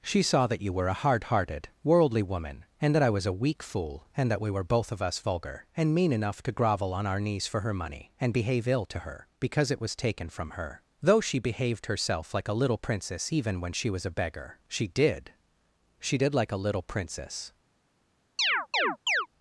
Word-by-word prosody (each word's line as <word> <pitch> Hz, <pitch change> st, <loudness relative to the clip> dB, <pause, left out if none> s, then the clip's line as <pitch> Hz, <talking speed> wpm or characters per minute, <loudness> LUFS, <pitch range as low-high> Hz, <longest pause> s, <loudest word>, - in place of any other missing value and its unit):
She 200 Hz, -2 st, +3 dB
saw 130 Hz, -6 st, +5 dB
that 115 Hz, -3 st, -2 dB
you 100 Hz, -2 st, -3 dB
were 90 Hz, 0 st, 0 dB
a 95 Hz, -, -1 dB
hard -, -, +3 dB
hearted, -, -, -1 dB
worldly 150 Hz, -8 st, +6 dB
woman, 85 Hz, -8 st, -7 dB, 0.2 s
and 150 Hz, 0 st, +4 dB
that 155 Hz, -, +6 dB
I 120 Hz, -, +6 dB
was 100 Hz, 0 st, 0 dB
a 95 Hz, -, +1 dB
weak 140 Hz, +12 st, -1 dB
fool, 80 Hz, -2 st, -6 dB
and 130 Hz, -4 st, +2 dB
that 105 Hz, -1 st, 0 dB
we 110 Hz, -, -2 dB
were 100 Hz, -1 st, -1 dB
both 115 Hz, +3 st, +1 dB
of -, -, -6 dB
us 90 Hz, -2 st, -1 dB
vulgar -, -, -5 dB
and 160 Hz, -1 st, +3 dB
mean 175 Hz, 0 st, +4 dB
enough 105 Hz, -4 st, -1 dB
to -, -, -2 dB
grovel 105 Hz, -5 st, +1 dB
on 100 Hz, +3 st, -2 dB
our 95 Hz, 0 st, -1 dB
knees 100 Hz, -2 st, -2 dB
for 115 Hz, -, -2 dB
her 110 Hz, 0 st, -2 dB
money, 85 Hz, -6 st, -8 dB
and 125 Hz, -3 st, +1 dB
behave 125 Hz, -1 st, +1 dB
ill 130 Hz, -4 st, +2 dB
to -, -, -7 dB
her -, -, -12 dB
because 145 Hz, +2 st, +1 dB
it 140 Hz, -5 st, -1 dB
was 110 Hz, -, -3 dB
taken 100 Hz, -8 st, -3 dB
from -, -, -8 dB
her -, -, -9 dB, 0.2 s
though 200 Hz, +7 st, +8 dB
she 140 Hz, -9 st, 0 dB
behaved 120 Hz, -3 st, -2 dB
herself -, -, -1 dB
like -, -, -2 dB
a 105 Hz, +2 st, -1 dB
little 130 Hz, -5 st, +3 dB
princess 95 Hz, -6 st, -4 dB
even 115 Hz, -, 0 dB
when 90 Hz, 0 st, -6 dB
she 120 Hz, -, 0 dB
was 95 Hz, -3 st, -4 dB
a 100 Hz, -, -3 dB
beggar. -, -, -5 dB
She -, -, -2 dB
did -, -, +1 dB, 0.7 s
she 140 Hz, -, 0 dB
did 140 Hz, +2 st, +2 dB
like 120 Hz, -7 st, +2 dB
a 100 Hz, -1 st, -3 dB
little 105 Hz, -3 st, -1 dB
princess!" -, -, -7 dB
110 Hz, 215 wpm, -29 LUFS, 95-130 Hz, 0.7 s, though